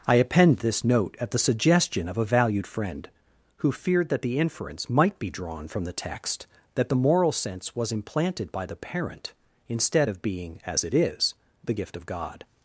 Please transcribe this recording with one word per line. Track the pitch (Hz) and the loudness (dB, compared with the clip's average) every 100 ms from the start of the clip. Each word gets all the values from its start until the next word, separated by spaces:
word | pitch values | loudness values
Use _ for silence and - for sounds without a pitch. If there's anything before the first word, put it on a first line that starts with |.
| - | 4
I | |
append | 123 123 180 175 131 | 4 6 6 6 6
this | 113 - | 2 0
note | 117 123 98 - | 2 2 2 -4
at | 113 | -4
the | 123 | 0
suggestion | - 113 156 175 - - 85 | 2 2 4 4 2 -2 -4
of | 101 | -2
a | |
valued | 107 120 117 101 | 2 4 4 2
friend, | - - 101 71 - _ _ _ _ _ | -2 -4 -4 -6 -12 _ _ _ _ _
who | 147 | -2
feared | - - 180 160 | -2 0 0 0
that | 131 | -2
the | 123 131 | -2 -2
inference | 160 - 73 76 - | -2 -4 -12 -10 0
might | 123 190 - | 2 2 0
be | 98 | -8
drawn | 82 87 80 78 | -6 -8 -8 -6
from | 104 | -6
the | 87 | -4
text | - - - - - - _ _ | -6 -8 -8 -8 -8 -10 _ _
that | - 123 | -2 0
the | |
moral | 131 135 175 175 | 2 4 4 2
sense | - 107 92 - | 0 -6 -8 -8
was | 120 113 | -6 -4
implanted | 110 104 151 175 180 95 | -4 -4 -2 -2 -4 -6
by | 95 | -6
the | 92 - | -8 -10
parent | - 175 113 67 - _ _ _ - | -8 -6 -6 -10 -16 _ _ _ -8
instead | 117 - 165 139 | -4 0 2 0
of | 95 | -2
being, | 110 92 87 80 | -6 -6 -8 -10
as | - 82 | -8 -6
it | 85 | 0
is, | 131 131 76 - - _ _ | 0 0 0 -4 -4 _ _
the | - | -6
gift | 104 92 - | -4 -6 -10
of | 82 | -10
God. | 90 80 - - _ | -8 -8 -10 -20 _